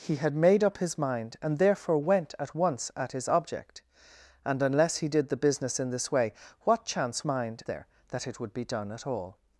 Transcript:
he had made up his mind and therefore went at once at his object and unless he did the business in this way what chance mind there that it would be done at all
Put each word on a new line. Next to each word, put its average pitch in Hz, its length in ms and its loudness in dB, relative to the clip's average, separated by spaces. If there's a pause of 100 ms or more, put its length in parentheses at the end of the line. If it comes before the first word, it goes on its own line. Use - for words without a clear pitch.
he 160 120 -2
had 147 200 -2
made 185 280 6
up 196 160 0
his 170 180 -4
mind 123 460 -4
and 151 160 -2
therefore 185 400 4
went 170 400 0
at 143 160 -6
once 156 400 0
at 135 160 -4
his 131 160 -6
object - 560 -2 (600)
and 135 200 0
unless 143 340 4
he 165 100 -2
did 147 220 2
the 143 80 0
business 135 420 0
in 131 120 -2
this 123 200 -4
way 120 220 2 (280)
what 226 240 2
chance 127 380 -4
mind 123 400 -4
there 76 220 -8 (220)
that - 180 -6
it 127 140 -10
would 113 140 -8
be 120 100 -6
done 104 280 -6
at 117 140 -12
all 101 300 -6 (240)